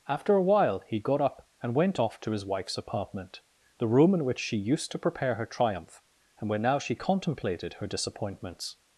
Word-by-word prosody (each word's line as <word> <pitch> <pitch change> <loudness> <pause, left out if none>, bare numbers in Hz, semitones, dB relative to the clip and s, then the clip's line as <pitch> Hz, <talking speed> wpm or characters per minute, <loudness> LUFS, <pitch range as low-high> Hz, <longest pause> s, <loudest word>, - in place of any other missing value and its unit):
After 145 +9 +3
a 195 - +6
while 185 - +4
he 110 - -2
got 135 +7 +1
up 135 - -1
and 120 -1 -3
went 180 +6 +3
off 110 -2 0
to 110 - -4
his 105 -2 -3
wife's 95 -1 -3
apartment, - - -7 0.4
the 120 - +1
room 150 - +7
in 160 -6 0
which 125 -1 -1
she 115 - -1
used 130 +11 0
to 160 - -5
prepare 140 -8 0
her 115 0 -4
triumph 105 -8 -2 0.4
and 105 - -5
where 105 0 0
now 130 +5 +3
she 125 -2 -3
contemplated 185 - -2
her - - -8
disappointments. - - -6
125 Hz, 200 wpm, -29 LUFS, 110-160 Hz, 0.4 s, room